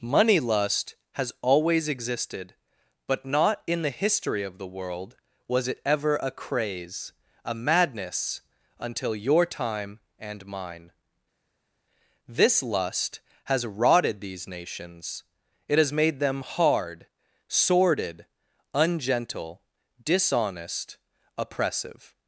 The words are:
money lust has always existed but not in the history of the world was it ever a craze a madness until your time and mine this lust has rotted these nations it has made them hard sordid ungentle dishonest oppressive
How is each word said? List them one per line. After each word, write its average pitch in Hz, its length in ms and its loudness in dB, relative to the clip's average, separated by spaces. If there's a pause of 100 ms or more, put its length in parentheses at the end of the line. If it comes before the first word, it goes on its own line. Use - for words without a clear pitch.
money 175 360 6
lust 107 560 0 (160)
has 131 200 -4 (120)
always 156 440 4
existed 120 680 -6 (500)
but 135 180 -2
not 151 420 2
in 170 160 0
the 151 80 0
history 131 520 -2
of 95 160 -8
the 98 80 -6
world 92 520 -8 (280)
was 123 220 0
it - 160 -6
ever 147 340 2
a 135 120 -2
craze 98 800 -6 (320)
a 120 80 -4
madness 120 920 -2 (360)
until 120 380 -4
your 139 280 4
time 107 540 -4 (180)
and 104 300 -10
mine 87 460 -10 (1300)
this 165 360 2
lust 98 580 -2 (260)
has 127 200 0
rotted 117 560 4
these 95 260 -8
nations 87 760 -10 (440)
it 147 100 2
has 143 140 4
made 151 280 0
them 135 200 0
hard 113 680 0 (400)
sordid 139 800 2 (500)
ungentle 123 840 0 (420)
dishonest 107 920 -2 (380)
oppressive - 760 -4 (140)